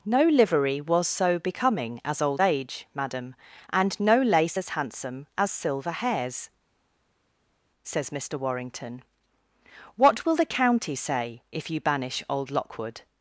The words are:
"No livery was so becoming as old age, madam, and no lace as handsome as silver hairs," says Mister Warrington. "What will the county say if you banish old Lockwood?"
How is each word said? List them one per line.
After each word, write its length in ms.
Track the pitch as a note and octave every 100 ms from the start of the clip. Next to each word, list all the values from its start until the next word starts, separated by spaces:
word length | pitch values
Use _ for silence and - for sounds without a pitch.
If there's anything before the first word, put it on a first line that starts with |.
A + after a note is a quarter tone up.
"No 220 | G#3 B3 E4
livery 540 | C#4+ G#3 D#3 C#3 C#3
was 260 | D3 E3+ F3
so 300 | - F3+ F3
becoming 640 | F3+ - B3+ G3 A#2 A#2+
as 200 | C#3+ D3+
old 200 | D3 C#3
age, 460 | F#3+ C#3+ B2+ - -
madam, 400 | C#3 C3+ B2+ B2 - - - -
and 280 | F#3 F#3+ -
no 220 | G#3 A#3
lace 380 | B3+ E3+ E3 F#3+
as 120 | F3+
handsome 580 | D#3+ C3+ - C3 B2+ C#3+ -
as 140 | -
silver 420 | - E3 C#3 D3+
hairs," 560 | E3 B3 F3 B2 - - _ _ _ _ _ _ _ _ _ _ _ _ _
says 260 | - D#3+ C#3
Mister 260 | C#3+ - D3
Warrington. 680 | C3 B2+ B2 - A#2+ B2+ - _ _ _ _ _ _ - -
"What 300 | - C4+ A3+
will 100 | E4
the 100 | E4
county 520 | D#4+ - B3+ A#3+ - C#3
say 460 | - C3 A#2+ A#2 _
if 220 | - -
you 80 | D#3
banish 460 | D#3 C#3+ B2+ - -
old 220 | C#3 C3+
Lockwood?" 520 | C#3 - - A2+ - _ _